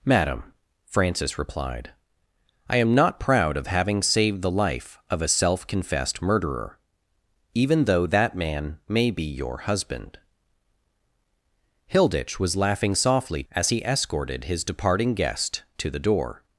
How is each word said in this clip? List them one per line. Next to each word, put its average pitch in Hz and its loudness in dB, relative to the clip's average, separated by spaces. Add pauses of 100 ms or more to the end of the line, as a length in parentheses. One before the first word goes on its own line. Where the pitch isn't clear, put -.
"Madam," 78 0 (300)
Francis 87 -2
replied, 65 -8 (760)
"I 123 0
am 117 4
not 156 4
proud 92 2
of 69 -4
having 92 0
saved 107 2
the 92 0
life 92 -2 (140)
of 82 -2
a 82 0
self 90 0
confessed 80 -2
murderer, 82 -2 (760)
even 139 2
though 90 2
that 104 2
man 76 -4
may 117 0
be 82 -6
your 65 -6
husband." 67 -6 (1700)
Hilditch 113 2
was 87 0
laughing 98 2
softly 123 2
as - 0
he 117 0
escorted 69 -2
his 85 -4
departing 104 0
guest - -2 (140)
to - -4
the 71 -4
door. 78 0 (160)